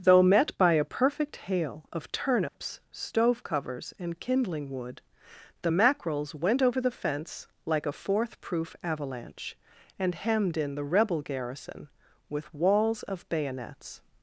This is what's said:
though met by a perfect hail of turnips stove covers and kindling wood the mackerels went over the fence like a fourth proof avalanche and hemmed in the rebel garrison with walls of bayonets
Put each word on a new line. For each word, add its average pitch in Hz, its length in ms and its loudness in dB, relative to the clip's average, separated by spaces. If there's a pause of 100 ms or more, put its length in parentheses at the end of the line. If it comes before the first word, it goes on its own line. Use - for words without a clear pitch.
though 185 200 10
met 196 340 4
by 175 160 6
a 151 120 2
perfect - 500 -2
hail 160 580 -4
of - 180 -8
turnips - 680 -2 (120)
stove 233 520 0
covers 143 560 -6
and 170 200 -6
kindling 180 520 -2
wood 127 320 -8 (580)
the 170 80 0
mackerels 165 680 0
went 196 300 0
over 254 160 2
the 240 120 0
fence - 580 -6 (160)
like 160 200 0
a 147 60 2
fourth 208 480 -2
proof - 420 -6
avalanche 139 760 -6 (420)
and 185 160 0
hemmed 208 420 0
in 143 180 -2
the 143 100 -4
rebel 175 360 2
garrison 135 680 -8 (400)
with - 240 -6
walls 208 500 2
of - 260 -8
bayonets 139 720 -6 (220)